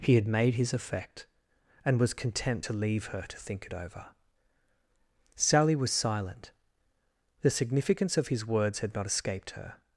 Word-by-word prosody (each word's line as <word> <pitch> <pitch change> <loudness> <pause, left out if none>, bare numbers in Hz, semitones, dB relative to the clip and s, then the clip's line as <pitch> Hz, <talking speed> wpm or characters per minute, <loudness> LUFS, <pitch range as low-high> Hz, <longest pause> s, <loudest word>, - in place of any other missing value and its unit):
He 130 - +6
had 110 -2 +4
made 115 +3 +3
his 125 0 0
effect, 125 - -6 0.6
and 135 -3 +3
was 120 -1 +2
content 120 0 -3
to 120 - -4
leave 105 0 -2
her 95 -2 -7
to - - -12
think 100 -3 -9
it - - -12
over. 90 -2 -11 1.3
Sally 155 +1 +6
was 130 -5 0
silent. 105 -4 -1 0.9
The - - +5
significance 165 +9 +1
of 160 - +1
his 115 -4 -2
words 105 -2 0
had 110 -2 -5
not 100 -2 -4
escaped 95 -1 -2
her. - - -14
115 Hz, 165 wpm, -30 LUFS, 105-130 Hz, 1.3 s, He